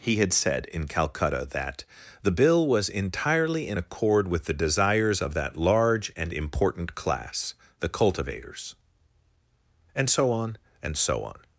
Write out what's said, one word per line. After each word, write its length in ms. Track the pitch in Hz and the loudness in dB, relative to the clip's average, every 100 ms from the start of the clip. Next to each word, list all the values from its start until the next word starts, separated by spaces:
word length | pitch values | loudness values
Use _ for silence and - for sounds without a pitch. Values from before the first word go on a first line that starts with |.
He 120 | - | 0
had 180 | 107 98 | 2 4
said 320 | - 90 65 | 2 2 -2
in 220 | - 82 76 | -4 -6 -4
Calcutta 600 | - 78 - 78 67 69 | 0 -2 0 0 0 -4
that 340 | 69 67 - - - - - | -6 -6 -8 -16 -20 -20 -2
'the 80 | 101 | 0
Bill 340 | 87 147 170 | 4 6 6
was 220 | 156 110 101 | 4 2 0
entirely 800 | 101 95 - 147 160 160 160 90 | -4 -4 -4 0 0 0 -2 -4
in 120 | 101 | -6
accord 520 | - - 107 104 92 | -6 -2 4 4 4
with 160 | 85 | -2
the 80 | - | -2
desires 720 | 76 80 87 98 107 110 98 | -2 0 2 2 2 2 0
of 100 | 73 | -2
that 240 | 73 69 76 | -4 -4 0
large 560 | 85 110 117 113 - | 2 4 4 0 -4
and 160 | - 82 | -6 -6
important 640 | 78 76 - 98 - 85 | -4 -4 0 0 0 -8
class, 600 | - - 65 57 - - - _ _ | -4 -4 -4 -4 -8 -8 -12 _ _
the 100 | - | -6
cultivators'; 880 | - 107 90 67 - - - - - _ _ _ _ _ _ _ _ _ _ _ | 2 2 2 -6 -8 -12 -16 -16 -18 _ _ _ _ _ _ _ _ _ _ _
and 160 | - 131 | -2 0
so 240 | - 131 | 2 2
on, 240 | 113 113 110 _ _ | 2 -2 -6 _ _
and 140 | - 76 | -6 -2
so 260 | - 58 | 0 -2
on. 160 | 53 - _ | -4 -14 _